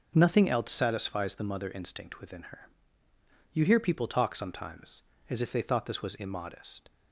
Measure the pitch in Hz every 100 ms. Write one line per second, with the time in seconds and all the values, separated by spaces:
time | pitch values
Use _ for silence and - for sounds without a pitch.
0 | _ 160 175 208 196 123 - - 123 113
1 | - 104 98 - 104 95 95 98 85 -
2 | 90 - 95 90 - - - _ _ _
3 | _ _ _ _ _ 156 156 226 226 160
4 | 120 - 117 - 95 - 90 80 - -
5 | _ _ - 113 120 120 - 120 - 110
6 | 98 - 98 92 85 - - - - _
7 | _